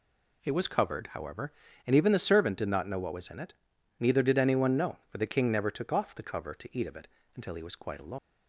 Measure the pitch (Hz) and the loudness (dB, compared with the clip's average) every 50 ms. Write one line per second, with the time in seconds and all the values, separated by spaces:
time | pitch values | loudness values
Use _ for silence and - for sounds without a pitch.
0 | _ _ _ _ _ _ _ _ _ 147 139 170 185 - - - 107 87 - 78 | _ _ _ _ _ _ _ _ _ -2 -2 -2 -2 0 2 2 2 2 0 -8
1 | 113 - - - 78 73 73 87 131 156 _ _ - - - - _ - 127 147 | -8 -8 -10 -8 -8 -8 -6 -8 -8 -8 _ _ -20 -20 -20 -12 _ 4 4 6
2 | 156 214 208 180 - - 190 214 180 110 95 - 110 98 101 95 85 98 98 92 | 6 6 4 4 4 6 4 6 4 2 -2 -2 -2 0 0 -2 -2 -4 -6 -4
3 | 90 85 85 87 87 - 82 117 165 - - _ _ _ _ _ _ _ _ _ | -4 -6 -6 -8 -10 -10 -12 -12 -14 -14 -16 _ _ _ _ _ _ _ _ _
4 | 120 123 127 135 127 131 131 135 131 135 131 131 131 131 131 139 170 - - _ | 2 4 4 4 4 4 4 4 4 4 4 4 4 2 2 2 0 -2 -6 _
5 | _ _ - 101 107 110 - 135 127 120 110 107 101 104 - - 113 - 147 190 | _ _ -4 -4 -4 0 0 0 2 2 2 0 0 -2 -4 -4 -6 -2 -2 -2
6 | 208 - - - - - - 87 76 76 76 _ - - - 131 107 78 73 78 | -2 -4 -14 -14 -12 -8 -8 -8 -8 -8 -12 _ -14 -8 -6 -4 -4 -4 -6 -14
7 | 76 _ _ _ _ _ _ - 113 92 85 82 82 82 - _ - - 73 71 | -18 _ _ _ _ _ _ -12 -10 -8 -8 -8 -8 -10 -12 _ -8 -10 -10 -10
8 | 67 78 117 139 _ _ _ _ _ | -10 -12 -12 -12 _ _ _ _ _